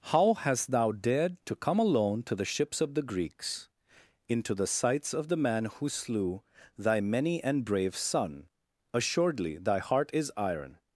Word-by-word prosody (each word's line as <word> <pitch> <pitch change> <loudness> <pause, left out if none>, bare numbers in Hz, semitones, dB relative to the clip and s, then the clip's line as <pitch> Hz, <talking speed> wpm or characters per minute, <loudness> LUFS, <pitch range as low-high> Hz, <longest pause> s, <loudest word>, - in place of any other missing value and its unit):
How 220 +4 +6
hast 135 - 0
thou 115 -3 +4
dared 130 - +1
to - - -4
come - - +1
alone 110 - +3
to - - -3
the 100 - -2
ships 145 - -1
of 155 -2 0
the 150 - +2
Greeks, 95 - -5 0.6
into 115 -1 -1
the 100 -2 -1
sights 130 +8 +1
of 155 0 -3
the 175 - +2
man 110 -7 +1
who 110 +7 -5
slew 100 -9 -3 0.3
thy 110 -1 +2
many 130 +12 0
and 135 0 +1
brave 95 -4 0
son? 70 -1 -1 0.5
Assuredly 120 - +1
thy 95 +3 +1
heart 135 +7 +1
is 155 -1 -1
iron. 85 -10 -4
115 Hz, 170 wpm, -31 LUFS, 100-145 Hz, 0.6 s, How